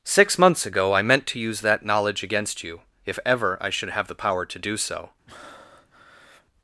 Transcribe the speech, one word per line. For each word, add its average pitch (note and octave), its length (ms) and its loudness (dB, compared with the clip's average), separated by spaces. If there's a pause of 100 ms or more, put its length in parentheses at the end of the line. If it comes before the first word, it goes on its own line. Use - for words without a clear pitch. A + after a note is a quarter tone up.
Six - 340 2
months F3+ 280 6
ago G2 280 2
I G2 80 4
meant C3 260 2
to - 120 -8
use A2+ 220 -6
that G#2+ 240 2
knowledge G#2 380 0
against G#2 400 -4
you, E2+ 180 -12 (240)
if G2 200 -6
ever A#2 360 2
I G2 80 -4
should F#2+ 220 -6
have G2+ 160 -4
the F2 80 -12
power F#2 300 -2
to - 140 -14
do G2+ 180 -4
so. E2+ 340 -8 (1500)